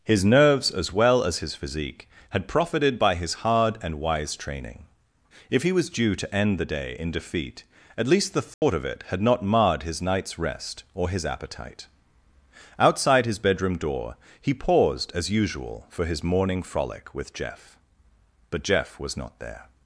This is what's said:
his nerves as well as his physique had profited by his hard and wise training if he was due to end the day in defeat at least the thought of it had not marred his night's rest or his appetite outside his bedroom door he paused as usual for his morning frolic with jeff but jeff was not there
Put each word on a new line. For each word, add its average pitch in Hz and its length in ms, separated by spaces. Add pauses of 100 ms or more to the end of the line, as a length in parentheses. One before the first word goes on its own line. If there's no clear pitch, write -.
his 101 220
nerves 135 460
as 85 200
well 117 320
as 87 160
his 78 160
physique 73 540 (220)
had 95 160
profited 147 500
by 101 180
his 85 200
hard 113 480
and 80 160
wise 76 360
training 64 500 (640)
if 123 140
he 180 80
was 180 180
due 113 260
to - 200
end 101 240
the 82 60
day 69 340
in 82 120
defeat 76 540 (320)
at 113 100
least 190 260
the 151 80
thought 131 320
of 71 120
it 64 220
had 92 140
not 120 220
marred 98 400
his 80 180
night's 92 380
rest - 440 (120)
or 90 140
his 90 160
appetite - 600 (920)
outside 135 460
his 113 120
bedroom 92 400
door 65 380 (260)
he 139 120
paused 101 600
as 87 160
usual 71 600
for - 160
his 80 180
morning 92 400
frolic 62 500
with 69 200
jeff - 440 (720)
but 80 140
jeff 85 360
was 71 160
not 60 240
there 57 280 (180)